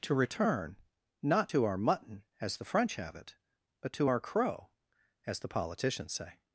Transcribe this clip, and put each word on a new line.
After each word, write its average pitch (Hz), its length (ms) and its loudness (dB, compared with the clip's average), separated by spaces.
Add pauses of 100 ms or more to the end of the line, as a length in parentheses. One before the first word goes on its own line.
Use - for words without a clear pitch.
To - 120 0
return, 131 640 2 (440)
not 170 280 2
to 131 160 4
our 98 120 0
mutton, 110 460 0 (180)
as 104 160 -4
the - 80 -12
French 226 300 0
have 78 200 -8
it, - 200 -16 (460)
but - 120 -8
to 143 160 2
our 123 140 4
Crow, - 500 -2 (560)
as 101 140 -4
the - 80 -6
politicians 85 640 -2
say. - 280 -10 (160)